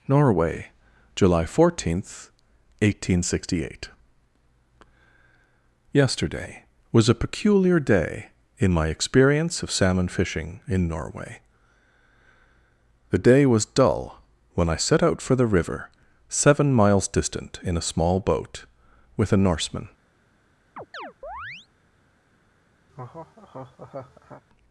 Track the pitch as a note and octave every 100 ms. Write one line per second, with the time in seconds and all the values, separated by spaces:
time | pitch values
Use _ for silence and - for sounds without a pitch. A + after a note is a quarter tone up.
0 | - C#3 C#3+ F2+ D#2+ - - _ _ _
1 | _ - F#2+ E2+ E2 - E3+ E3+ E2 E2+
2 | - - - _ _ _ _ _ G#2 -
3 | - F2+ F2 F#2 - F2 C2+ - - _
4 | _ _ _ _ _ _ _ _ - _
5 | _ _ _ _ _ _ _ _ _ C#3
6 | C3 - D#2+ - - - _ _ _ A#2
7 | A2+ A2+ A2 - G#3 G3+ F#3 F3 C3 G2+
8 | D2+ G#2+ - _ _ _ F#2+ E2+ D#2+ D2+
9 | - C3 C3+ D3 E3+ - - - F#2+ F#2
10 | F2+ - F2+ E2 D#2+ F#2 - F#2+ E2+ D#2+
11 | A#1 - - - _ _ _ _ _ _
12 | _ _ _ _ _ _ _ _ _ _
13 | _ F#2 A#2+ C3 C#3 A2 - - A#2+ A#1+
14 | B1+ - _ _ _ - E2+ D#2 - E3
15 | F3 - - C3 A#2+ F#2+ D#2 D2 - _
16 | _ _ _ - D3 D3 D3 B2 G2+ G2+
17 | - - - - C#2+ - - E2+ - -
18 | E2+ F#2+ - C2 - - - _ _ _
19 | _ - G#2 G2+ F#2+ D#2+ - F#2 - _
20 | _ _ _ _ _ _ _ - - -
21 | - _ D5 A5+ G5 G5 G5 _ _ _
22 | _ _ _ _ _ _ _ _ _ -
23 | A#2+ D#3+ D#3 - G3+ C3+ C3 _ C3 C#3
24 | C3 _ _ C#3 _ _ _